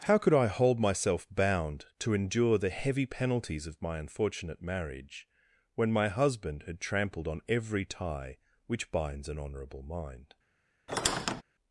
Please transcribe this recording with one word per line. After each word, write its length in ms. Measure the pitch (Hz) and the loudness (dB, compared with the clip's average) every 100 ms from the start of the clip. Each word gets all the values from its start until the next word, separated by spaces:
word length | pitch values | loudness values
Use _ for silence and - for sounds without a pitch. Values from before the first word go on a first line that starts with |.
How 120 | - 208 | 4 4
could 160 | - | 6
I 140 | 151 117 | 6 4
hold 320 | - 127 120 | 4 4 6
myself 480 | 107 95 104 87 - | 4 4 2 0 0
bound 560 | - 98 92 78 73 - _ | 2 4 4 0 -6 -14 _
to 160 | 117 | 0
endure 420 | 104 95 113 120 107 | 0 2 2 4 4
the 140 | 98 | 2
heavy 340 | - 135 135 | 0 -2 0
penalties 640 | 135 - 127 123 - 78 78 | -2 -2 0 0 -2 -6 -6
of 120 | 76 | -8
my 200 | 85 80 | -6 -6
unfortunate 600 | 76 - 104 - 82 - | -8 -2 -2 -2 -10 -8
marriage, 680 | 87 92 78 67 69 - - _ _ _ _ | -6 -4 -4 -8 -14 -18 -20 _ _ _ _
when 160 | - 113 | -2 2
my 160 | 110 104 | 4 2
husband 560 | 98 143 117 82 73 | 2 2 0 -6 -8
had 180 | - 82 | -10 -10
trampled 460 | - 101 101 - 80 | -2 0 0 -4 -6
on 140 | 78 - | -6 -2
every 380 | 117 110 104 | -2 0 -4
tie 540 | 95 - 90 71 65 67 _ _ | -4 -6 -6 -6 -8 -14 _ _
which 260 | - 120 - | -6 -6 -2
binds 380 | 87 76 71 71 | -2 -2 -6 -8
an 80 | 76 | -8
honourable 460 | 71 69 67 69 | -8 -10 -12 -12
mind? 500 | 67 85 73 64 - - _ _ _ _ - - - - - - _ _ _ | -8 -8 -8 -12 -20 -20 _ _ _ _ -8 -2 0 0 -6 -8 _ _ _